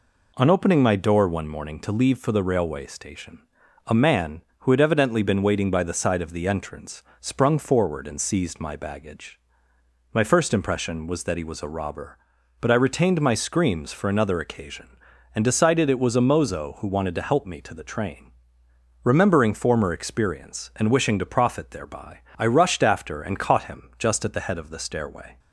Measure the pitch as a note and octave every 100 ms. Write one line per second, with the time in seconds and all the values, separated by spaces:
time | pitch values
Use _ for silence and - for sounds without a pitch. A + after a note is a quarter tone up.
0 | _ _ _ - D#3 F#3+ G#3 E3 B2+ G2+
1 | G#2+ G#2 F#2+ E2 D#2 D2+ D2+ D#2 - G#2+
2 | C3 B2 - G#2+ F#2 F2+ E2+ C#2+ C2+ -
3 | D2 D2 - - _ _ _ _ - A2+
4 | D3+ C3+ D#2 D2+ _ _ - B2+ D#3 D#3
5 | C3+ A2+ G2+ G2 G2+ G2+ G2 F2+ E2+ -
6 | G2+ F#2 E2 E2+ F2 G2 - - - -
7 | _ _ - - C#3 D#3 - B2+ F2+ C#2+
8 | C#2+ D2 - G2 F2 - D#2+ D2 D2+ C#2+
9 | D2+ - - - _ _ _ _ _ _
10 | _ A2+ G#2+ F3 - G#2+ F#2+ E2+ - D#2+
11 | D#2+ F2 - E2+ D#2+ D#2+ D2+ D#2+ D2+ C#2
12 | D2 - _ _ _ _ A#2+ A#2+ C3 -
13 | F3+ F3 D3 A2 - E3 D#3+ E2 C#2+ -
14 | G2+ G#2 G2+ F2 D2 - C#2+ - - _
15 | _ _ _ A2 A2+ - E3 E3 D3 C3
16 | B2+ A#2+ B2 D#3 C3 E2+ D2 - G#2 F#2+
17 | F#2 E2+ - C#3+ F#2+ D#2+ - E2 - -
18 | G#2 - - _ _ _ _ _ _ _
19 | B2 C#3+ G3+ E3 A2+ - B2 A#2 F#2+ D#2+
20 | - - G#2 C#2 C2 - - - A2 B2+
21 | - G2+ F2+ - A#2+ - D#2+ - C#2+ -
22 | - - _ - A2+ C3 F3+ - A#2 F#2+
23 | - D2+ E2+ G2 - C3 - C#2+ - _
24 | A#2 G#2 A2 - - E2+ D#2 D#2 - E2
25 | C#2+ - - - _